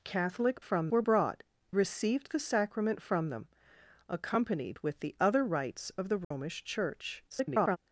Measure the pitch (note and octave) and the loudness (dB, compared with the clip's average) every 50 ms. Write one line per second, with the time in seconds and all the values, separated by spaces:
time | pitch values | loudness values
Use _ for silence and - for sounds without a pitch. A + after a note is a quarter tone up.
0 | _ - - F#3+ F3 F#3 F#3 - A#3+ B3 B3+ - - - G3+ E3+ D#3+ D#3+ A#3 A#3 | _ -2 0 0 0 0 0 0 0 0 0 0 -4 0 0 0 2 4 2 2
1 | A3 A3+ A3 G#3 D#3+ A2 - _ - _ _ _ _ _ - G3 G3 - - - | 4 6 4 4 4 2 -2 _ -16 _ _ _ _ _ 2 2 2 2 0 -2
2 | - G#3+ A#3+ C#4 - - - D4+ - - C4 G#3+ G#3 G#3 - A3+ G#3+ G#3+ G#3+ - | 0 0 0 0 -2 -4 -6 -4 -2 0 2 0 0 0 -2 -2 0 0 0 -2
3 | - - G3+ E3+ D#3+ D#3 C3 A2+ A2 _ _ _ _ - - - - - - _ | -2 0 0 0 0 -2 -4 -6 -10 _ _ _ _ -20 -20 -20 -20 -20 -20 _
4 | _ - - E3+ - - - A#3 A#3+ - G#3+ D3+ B2 F#2+ - - - D3+ D3 _ | _ -6 -6 -6 -4 -2 0 0 0 0 -2 -2 -2 -6 -8 -4 -4 -4 -4 _
5 | - D3+ - _ E3+ G3+ G#3+ C4+ C4+ G#3+ D#3+ D3 C3+ A#2+ - - - - - - | -8 -8 0 _ 2 4 4 2 2 2 0 -2 -2 -4 -6 -8 -14 -10 -8 -8
6 | F#3 F#3+ G#3+ G3 F3+ - D3 C3+ C3+ E3 - - - - - A3 G3 D3 - _ | -2 -2 -2 -4 -2 -6 -6 -6 -6 -6 -8 -10 -10 -8 -4 -2 -2 -2 -4 _
7 | - - - - _ _ - - C4 - B3 A3+ F3+ G#3 F#3 - _ _ | -12 -12 -12 -12 _ _ -4 -4 -2 0 2 4 4 4 2 -2 _ _